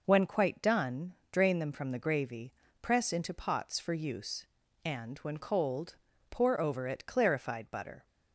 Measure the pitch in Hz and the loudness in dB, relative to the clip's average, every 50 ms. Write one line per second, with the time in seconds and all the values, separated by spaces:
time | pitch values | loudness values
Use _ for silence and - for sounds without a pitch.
0 | _ - 196 196 190 - - - 202 170 - - - 208 233 214 143 123 123 135 | _ 6 6 6 6 4 2 2 2 2 2 0 2 2 2 2 0 -2 -4 -4
1 | 170 185 180 _ _ _ - 180 190 190 180 170 156 147 143 - 143 131 127 120 | -6 -8 -12 _ _ _ 4 4 4 6 4 2 0 -2 -4 -4 -4 -4 -4 -2
2 | - 156 156 147 139 120 120 113 117 131 _ _ _ _ _ _ - - 233 247 | 0 0 0 0 0 -2 -6 -10 -10 -12 _ _ _ _ _ _ 0 2 2 2
3 | 226 - 175 170 165 - 170 - - - 160 127 - - - - - - 170 160 | 2 0 -2 -2 -4 -4 -8 -6 -2 -2 -2 -2 -2 -4 -8 -6 -4 -4 -4 -2
4 | 156 147 110 95 107 - - - - _ _ _ _ _ _ _ _ 165 143 120 | -2 -4 -4 -4 -6 -8 -10 -10 -12 _ _ _ _ _ _ _ _ -6 -6 -6
5 | 113 113 135 - - 151 151 151 - - 214 190 156 135 127 135 170 - - _ | -6 -8 -10 -8 -6 -6 -6 -6 -4 0 2 2 2 2 0 -4 -6 -8 -14 _
6 | _ _ _ _ _ _ - - 240 254 254 - 160 151 123 127 127 127 135 - | _ _ _ _ _ _ 0 2 2 2 4 2 0 -2 -2 -2 -4 -4 -6 -6
7 | - - - 254 240 190 147 127 - - 120 117 107 - - 104 - - 78 - | -10 -2 2 4 4 4 4 2 -2 -6 -6 -6 -8 -8 -8 -8 -8 -8 -12 -16
8 | _ _ _ _ _ _ | _ _ _ _ _ _